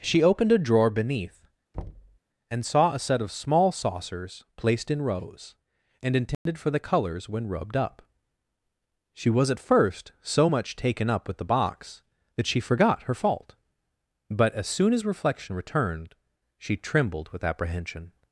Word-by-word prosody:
She 165 -1 +4
opened 200 +6 +5
a 230 - +9
drawer 115 - +5
beneath, 110 -2 -4 1.0
and 115 0 -4
saw 155 +2 +4
a 140 - -4
set 125 -1 0
of 105 - -5
small 170 - +3
saucers 90 - -6
placed 115 +3 0
in 145 -1 -1
rows, 90 -9 -6 0.5
and 130 0 0
intended 145 +6 -2
for 150 -1 -2
the 150 - +1
colours 90 -4 -2
when 110 +2 -5
rubbed 90 -6 -7
up. - - -2 1.1
She 120 - 0
was 130 +4 +3
at - - -3
first - - +2
so 155 +3 +4
much 135 - -1
taken 115 -2 -1
up 115 -4 -1
with - - -7
the - - -2
box - - -2 0.3
that - - -1
she - - +2
forgot - - +3
her - - -3
fault; - - -2 0.7
but, 110 +1 +3
as 105 -4 -5
soon 205 +5 +3
as 235 -3 0
reflection 155 - -2
returned, 80 -2 -3 0.4
she 105 - -4
trembled 105 - -1
with - - -12
apprehension. 85 0 -5
115 Hz, 160 wpm, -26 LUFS, 95-150 Hz, 1.1 s, a